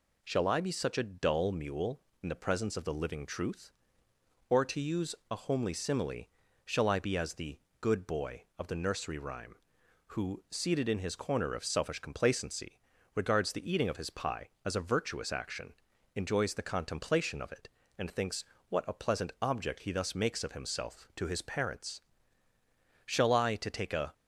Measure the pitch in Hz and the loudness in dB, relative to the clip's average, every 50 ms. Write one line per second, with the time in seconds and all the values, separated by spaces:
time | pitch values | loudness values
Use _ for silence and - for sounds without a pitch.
0 | _ _ _ _ _ - - 95 87 95 117 160 185 190 165 - - 131 - - | _ _ _ _ _ 0 0 2 4 4 2 2 0 -2 -4 -2 -2 -2 0 -2
1 | 123 101 95 87 - 82 78 80 90 101 95 85 73 71 69 73 87 113 143 - | -4 -4 -4 2 2 4 4 4 4 2 2 0 -4 -4 -2 -2 -2 -2 -2 -6
2 | _ _ _ _ - 87 76 - - - 92 90 110 104 - 92 82 - 76 76 | _ _ _ _ -4 -4 -4 -2 0 0 2 2 2 -2 -2 -2 -2 -2 -2 -2
3 | 82 82 82 76 71 - - - 90 113 202 - - - _ _ _ _ _ _ | -2 -2 -4 -6 -8 -8 -4 -2 -2 -2 -2 -6 -12 -20 _ _ _ _ _ _
4 | _ _ _ _ _ _ _ _ _ _ 123 127 135 131 - 151 139 147 165 175 | _ _ _ _ _ _ _ _ _ _ 6 6 6 4 -2 -4 -2 0 0 0
5 | 170 151 - _ _ _ 110 - - - 139 131 120 98 82 - - - 143 127 | 0 -2 -6 _ _ _ -6 -4 0 0 2 2 2 0 0 -2 0 2 2 2
6 | 87 69 64 60 60 _ _ _ _ _ _ _ _ - - 123 113 104 101 95 | 2 0 -2 -6 -10 _ _ _ _ _ _ _ _ -2 2 4 4 4 4 2
7 | - 101 95 87 85 78 - - 82 73 71 - _ _ _ _ - 113 110 95 | 2 0 0 0 0 -2 -4 -6 -8 -8 -8 -12 _ _ _ _ 4 4 4 4
8 | 90 - 82 76 69 64 62 58 - _ _ - 104 - 90 85 87 95 98 - | 2 -2 -2 -2 -2 -2 -6 -12 -18 _ _ -8 -6 -4 -2 0 0 0 0 0
9 | - - 78 73 71 69 65 62 58 58 - - _ _ _ _ _ _ _ _ | -4 -6 -6 -6 -6 -6 -8 -8 -12 -16 -20 -20 _ _ _ _ _ _ _ _
10 | _ _ - 113 101 92 98 - _ _ - - - 175 170 147 127 113 110 98 | _ _ -4 -2 -2 -2 -2 -6 _ _ -8 -4 0 0 2 2 2 2 0 0
11 | 90 87 - - - - 139 123 87 69 60 58 - - - 98 78 - - - | 0 -4 -6 -6 -2 0 0 2 2 0 -2 -4 -4 0 2 2 2 0 -4 -8
12 | - 76 71 - - 120 127 - - - - - - - _ _ _ _ _ _ | -8 -10 -2 4 4 4 4 4 -4 -6 -8 -8 -10 -10 _ _ _ _ _ _
13 | _ _ _ 107 95 - 110 107 98 - - - - 160 180 185 131 90 76 - | _ _ _ -2 2 4 4 4 4 2 -4 -4 -2 0 0 2 2 2 0 -2
14 | 80 - _ - - 78 62 55 - - _ _ _ 98 98 101 90 87 120 160 | -6 -8 _ -4 -2 -2 -2 -4 -8 -14 _ _ _ -2 -2 -2 0 2 2 2
15 | - - - 67 57 - - 64 60 - - - - 50 - _ _ _ _ _ | 2 -2 -6 -4 -4 -4 -4 -4 -4 -6 -8 -10 -10 -12 -16 _ _ _ _ _
16 | _ _ _ 104 92 85 107 101 104 98 - - - - - 90 82 - 85 80 | _ _ _ -4 -2 2 4 4 4 2 0 -4 -4 -2 -2 -2 -2 -2 -6 -6
17 | - - 156 165 160 - - 71 60 - - - - - _ _ _ _ _ - | 0 2 2 2 2 0 -4 -6 -6 -8 -10 -16 -16 -20 _ _ _ _ _ -6
18 | 98 85 - - 98 92 - - - _ - _ _ _ - 90 - - - _ | -6 -4 0 -2 0 0 -2 -6 -8 _ -20 _ _ _ -2 0 0 -2 -8 _
19 | - - 107 - 92 87 - _ 113 131 135 113 92 76 65 - - 101 87 92 | 0 0 2 2 0 -4 -2 _ 0 0 0 0 -2 -4 -4 -2 -4 -2 0 0
20 | 92 - - 90 107 117 - - - - - - 65 - - - 60 57 - - | 0 0 0 2 2 2 2 0 -6 -6 -6 -8 -6 -4 -4 -4 -4 -6 -8 -14
21 | - - _ - 95 85 90 - - - - 143 135 92 64 - - - - - | -20 -18 _ -4 -2 -2 -2 -4 -4 -4 -2 -2 -2 -2 -4 -6 -10 -12 -12 -12
22 | _ _ _ _ _ _ _ _ _ _ _ _ _ _ _ _ _ _ _ _ | _ _ _ _ _ _ _ _ _ _ _ _ _ _ _ _ _ _ _ _
23 | _ - - - 123 117 120 120 120 117 110 101 - 107 - - 101 - - 80 | _ 0 4 6 8 8 8 6 6 4 0 0 -2 -6 -4 -4 -4 0 0 -2
24 | 73 71 - _ _ | -2 -2 -6 _ _